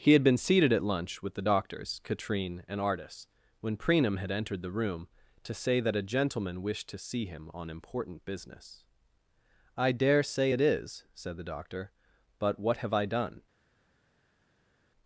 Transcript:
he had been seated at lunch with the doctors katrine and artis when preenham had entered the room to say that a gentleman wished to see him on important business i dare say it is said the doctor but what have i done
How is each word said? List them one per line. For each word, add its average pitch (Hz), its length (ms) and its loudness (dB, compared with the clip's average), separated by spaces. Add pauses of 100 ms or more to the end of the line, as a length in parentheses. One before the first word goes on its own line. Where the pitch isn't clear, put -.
he 147 120 8
had 143 100 8
been 127 140 8
seated 165 360 6
at 90 80 4
lunch 90 400 -2
with 98 140 -6
the 98 80 -6
doctors - 640 -2
katrine 92 640 -4
and 101 100 -6
artis 92 480 -4 (320)
when 110 160 -2
preenham 135 400 2
had 92 160 -4
entered 101 300 -4
the 90 100 -6
room 92 380 -4 (340)
to - 100 -8
say 123 280 0
that 110 160 0
a 101 40 2
gentleman 101 600 -2
wished 104 300 -6
to 101 60 -12
see 117 280 -6
him 80 280 -12
on 85 160 -8
important 82 540 -8
business - 640 -12 (920)
i 127 160 2
dare 135 320 4
say 135 300 0
it 123 100 2
is 113 440 0 (100)
said 87 220 -8
the 90 60 -10
doctor 87 500 -8 (440)
but 101 220 0
what 113 180 0
have 107 160 -4
i 104 140 2
done 107 340 -4 (1600)